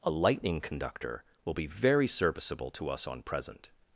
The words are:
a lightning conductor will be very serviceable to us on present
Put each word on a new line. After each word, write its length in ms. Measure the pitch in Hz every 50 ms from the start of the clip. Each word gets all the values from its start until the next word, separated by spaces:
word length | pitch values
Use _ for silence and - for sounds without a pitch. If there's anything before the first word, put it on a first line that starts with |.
| -
a 60 | 87
lightning 520 | 78 80 175 101 139 - - 95 85 78
conductor 600 | - - 76 69 67 64 - - - 60 60 - _ _ _ _ _
will 80 | 85 76
be 140 | 78 78
very 400 | 73 80 101 117 131 143 147 139
serviceable 640 | 120 - - 92 82 76 - - - - 67 64 65
to 180 | - - 80 69
us 160 | 67 65 -
on 160 | - 65 62
present 480 | - - - 71 65 - - - - - - _ _ _ _